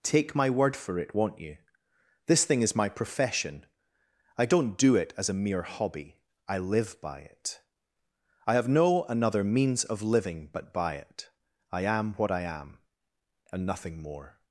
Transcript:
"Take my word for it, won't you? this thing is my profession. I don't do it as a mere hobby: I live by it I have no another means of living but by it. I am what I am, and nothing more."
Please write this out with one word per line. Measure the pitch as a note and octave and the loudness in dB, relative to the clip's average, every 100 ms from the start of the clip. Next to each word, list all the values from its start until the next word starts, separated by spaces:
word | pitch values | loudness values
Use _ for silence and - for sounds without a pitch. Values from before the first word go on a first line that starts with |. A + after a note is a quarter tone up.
"Take | - D3+ D3+ | 2 2 2
my | D3 C3+ | 0 2
word | B2+ C3+ | 4 2
for | C3+ - F2 | 2 -6 -4
it, | - | -2
won't | G#2 G#2+ - | 0 -2 -4
you? | D#2+ D2+ _ _ _ _ _ _ - | -14 -14 _ _ _ _ _ _ 2
this | D#3+ - | 2 4
thing | C3+ | 2
is | A2+ - | 4 2
my | G2+ | 0
profession. | - A#2 - B2+ - D#2 D2 - _ _ _ _ _ _ - | -2 -6 -2 -2 -2 -6 -10 -18 _ _ _ _ _ _ -2
I | A#2+ | 2
don't | F3+ B2 F#2+ | 4 2 4
do | C3+ A2+ | 6 6
it | E2 - | 2 -4
as | G2 | -4
a | |
mere | F#2+ G2+ F#2+ | -2 -2 -2
hobby: | F2 - G#2 D#2 D2 _ _ _ - | -6 -4 -4 -4 -14 _ _ _ -6
I | F#2+ | -4
live | F#2 A2 A2 - | 0 0 0 -8
by | D2+ C#2 | -12 -12
it | C#2+ _ - - _ _ _ _ _ _ _ _ - | -16 _ -12 -12 _ _ _ _ _ _ _ _ 0
I | |
have | A#2+ A#2+ | 0 4
no | D3 F3 F3+ | 4 4 2
another | - A#2 A2+ G#2+ | 0 0 2 2
means | G2+ A#2+ C3+ B2 | 2 2 2 0
of | - G#2+ | -2 -4
living | G#2+ A2+ F#2+ E2 D2 | 2 2 0 -8 -8
but | D#2+ - | -10 -6
by | F#2 E2 | -4 -2
it. | D2 - - - _ _ _ _ | -4 -12 -20 -20 _ _ _ _
I | F2+ | -2
am | G2 A2 G#2+ | 0 0 -2
what | G#2 G#2 | -2 -2
I | F2+ | -2
am, | F2 D#2 D2 D2 _ _ _ _ _ _ _ | -4 -8 -12 -20 _ _ _ _ _ _ _
and | F#2 F#2 | -6 -4
nothing | F2+ F2 E2 | -4 -8 -10
more." | D2+ D2 C#2 _ _ | -12 -12 -14 _ _